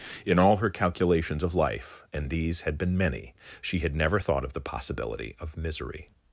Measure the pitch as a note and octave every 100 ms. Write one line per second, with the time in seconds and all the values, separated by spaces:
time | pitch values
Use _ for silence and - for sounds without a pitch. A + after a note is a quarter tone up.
0 | - - - F2+ F#2+ G2+ G#2 - - -
1 | F2+ E2+ D#2+ D2+ E2+ F2 D2 A1 - -
2 | - D#2 C#2 E2 E2 E2 - D2+ F2+ F#2
3 | F#2 A1+ - _ - - - F2+ D#2 D2
4 | D#2+ G2+ - C#2+ B1+ C#2 - A1 - B1+
5 | A1+ A1+ A1+ - D#2+ - D#2+ - B1 -
6 | - _ _